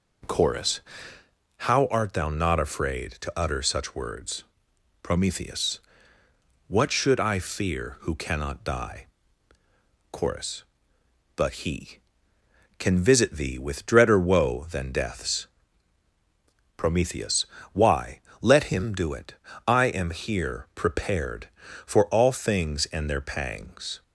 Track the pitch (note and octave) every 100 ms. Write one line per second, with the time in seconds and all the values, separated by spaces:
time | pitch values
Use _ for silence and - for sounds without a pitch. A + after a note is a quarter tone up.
0 | _ _ - - D#2 A#1+ - - - -
1 | - - _ _ _ _ - B2+ C3+ A2+
2 | G#2 - D#2 D2+ E2+ E2 C#2 - C#2 B1+
3 | B1+ - - - D#2+ C#2 C2+ C#2 - -
4 | A#1+ A1 - - - _ _ _ _ _
5 | - F2 F#2+ - - - - - _ _
6 | _ _ _ _ _ _ _ G2 C#3+ -
7 | C#3 C3 G#2+ G2 - - G2 C2 A#1+ C#2
8 | - D2+ - D#2 D2 C2+ D2 B1+ A1 -
9 | - _ _ _ _ _ _ _ _ _
10 | _ - D2 G1+ - - _ _ _ _
11 | _ _ _ - D2 - - C#2 - -
12 | _ _ _ _ _ _ _ _ G#2 F2+
13 | F#2 C3 G#2 D2+ C2+ B1+ C#2 C#2 - A#2
14 | A#2 G2+ F2 F#2 C#2 B1 D#2 D2 C2 C2
15 | B1 - - - - _ _ _ _ _
16 | _ _ _ _ _ _ _ - E2 F2
17 | E2+ - G#1 - - - - F#2 A2 D2
18 | A#1+ - _ - G#2 D3 - G2 G#2 F#2
19 | D#2+ B1+ - - - - - B2 B2+ F2
20 | E2+ E2 - G#2+ C2+ A#1+ - - - -
21 | - F#2 B1+ A1+ - _ - - - A2
22 | G2+ G#2+ B2+ C3 - G2+ D#2+ C#2+ - E2
23 | D2 C#2+ - - C2 G1+ - - - -
24 | _